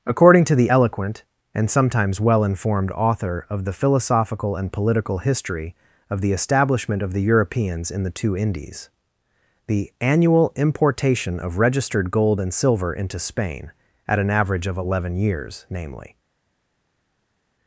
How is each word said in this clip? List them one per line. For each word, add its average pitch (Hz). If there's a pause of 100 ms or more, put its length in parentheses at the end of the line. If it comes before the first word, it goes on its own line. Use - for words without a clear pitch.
According 175
to 156
the 123
eloquent, 110 (280)
and 107
sometimes 110
well 110
informed, 98
author 104
of 98
the 98
Philosophical 117
and 92
Political 104
History 92 (340)
of 101
the 101
Establishment 120
of 92
the 98
Europeans 101
in 95
the 90
two 98
Indies, 92 (760)
the 101 (100)
annual 165
importation 135
of 87
registered 113
gold 107
and 92
silver 98
into 95
Spain, 80 (340)
at 104
an 101
average 98
of 90
eleven 90
years, 85
namely. 76 (1500)